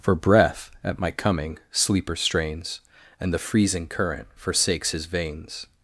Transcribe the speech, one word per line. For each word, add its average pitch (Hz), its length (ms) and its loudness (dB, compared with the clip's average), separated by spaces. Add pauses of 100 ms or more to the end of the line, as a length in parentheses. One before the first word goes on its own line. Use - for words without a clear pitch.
For 95 140 4
breath, 95 560 4 (120)
at 92 160 -4
my 87 120 -2
coming, 80 480 -2 (120)
sleeper 92 440 0
strains, 80 680 -4 (380)
And 90 120 -2
the 82 60 0
freezing 92 500 0
current 85 480 -4
forsakes - 560 -2
his 80 160 -6
veins! 80 640 -8 (160)